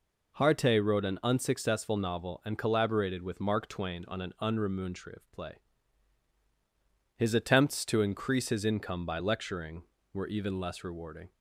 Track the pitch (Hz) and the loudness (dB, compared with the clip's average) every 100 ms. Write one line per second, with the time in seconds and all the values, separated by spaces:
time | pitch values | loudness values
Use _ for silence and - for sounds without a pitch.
0 | _ _ _ - 143 156 131 110 104 104 | _ _ _ 2 4 6 6 6 6 2
1 | 98 95 120 127 - 127 - 110 - 104 | 2 0 2 2 2 0 0 0 0 0
2 | 95 87 90 90 107 107 113 110 110 110 | 0 -2 -6 -8 -6 -2 2 2 4 2
3 | 98 92 90 87 98 107 - - 95 87 | 0 -2 -6 -2 0 0 -2 -6 -4 -6
4 | 85 92 90 - 110 110 101 95 92 90 | -8 -6 -8 -4 -2 0 0 -2 -4 -8
5 | - - _ - 78 - _ _ _ _ | -12 -18 _ -12 -12 -14 _ _ _ _
6 | _ _ _ _ _ _ _ _ _ _ | _ _ _ _ _ _ _ _ _ _
7 | _ _ 117 113 - 131 143 - - 113 | _ _ 2 2 6 6 6 0 0 2
8 | 104 98 - 131 - 113 107 107 - 90 | 2 0 0 0 0 0 0 0 -2 -4
9 | 85 82 92 110 - 92 80 82 - _ | -2 -2 0 -2 -2 -8 -8 -12 -16 _
10 | _ 98 95 104 98 92 90 - 92 85 | _ -6 -2 -2 -2 -2 -4 -6 -10 -8
11 | 80 80 90 _ | -10 -12 -18 _